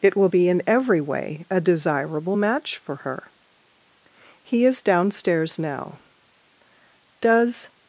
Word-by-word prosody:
It 195 0 +4
will 195 -2 +4
be 180 -1 +3
in 180 0 +1
every 220 -7 +3
way 150 +4 -7
a 185 -1 +1
desirable 160 +1 -1
match 215 +9 -1
for - - -10
her. - - -9 1.1
He 240 -1 +1
is 255 0 +2
downstairs 175 -4 +1
now. 155 -4 -7 1.2
'Does 230 +1 +3
185 Hz, 120 wpm, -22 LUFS, 160-225 Hz, 1.2 s, It